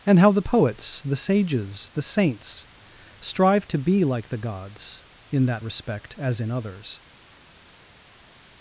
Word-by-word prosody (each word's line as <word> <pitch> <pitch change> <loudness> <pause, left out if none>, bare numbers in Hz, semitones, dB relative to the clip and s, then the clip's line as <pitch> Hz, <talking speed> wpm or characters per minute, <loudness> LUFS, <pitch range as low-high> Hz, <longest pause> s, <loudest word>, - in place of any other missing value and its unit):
And 200 -3 +8
how 205 +4 +9
the 205 0 +2
poets, 225 -5 +1
the 140 0 -1
sages 130 - 0
the 150 - -2
saints 140 - -1 0.5
strive 190 +2 +3
to 165 - -1
be 180 +6 +3
like 125 -6 -2
the 125 - -5
gods, 105 -3 -10 0.3
in 135 -3 +3
that 115 -2 -3
respect 105 -1 -7
as 125 -5 -2
in 115 0 -4
others! 110 -5 -8
130 Hz, 140 wpm, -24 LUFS, -, 0.5 s, how